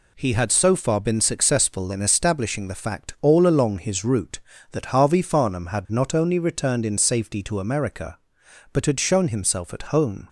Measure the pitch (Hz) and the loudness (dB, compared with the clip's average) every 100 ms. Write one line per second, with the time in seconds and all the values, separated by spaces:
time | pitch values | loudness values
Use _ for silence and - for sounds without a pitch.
0 | _ - 135 107 185 - 185 190 - 104 | _ -4 -2 0 0 2 2 2 0 0
1 | 107 113 - 120 - 139 - - 92 98 | 0 0 0 0 0 2 0 -2 -6 -4
2 | 101 - 170 156 110 - 95 95 110 98 | 0 2 0 0 -4 -4 -8 -8 -6 -8
3 | - - 143 165 180 156 117 98 107 95 | -12 0 4 6 6 4 2 -2 -4 -4
4 | 110 131 82 - - - - - - 131 | 0 0 -2 -14 -18 -20 -10 -10 0 4
5 | 143 180 175 156 117 90 87 104 92 113 | 4 4 2 2 2 -2 -4 -6 -2 -2
6 | 135 160 170 180 170 160 135 123 110 101 | 0 0 0 0 -2 -2 -2 0 -2 0
7 | - 120 107 107 98 104 95 143 123 - | 0 0 -2 -8 -4 -4 -2 -4 -4 -6
8 | 80 - _ _ _ - - 143 151 139 | -12 -12 _ _ _ -20 -4 -2 0 0
9 | - 185 175 107 92 95 90 - - 147 | 2 2 2 0 -2 -4 -6 -12 0 0
10 | 135 98 90 | 0 -4 -12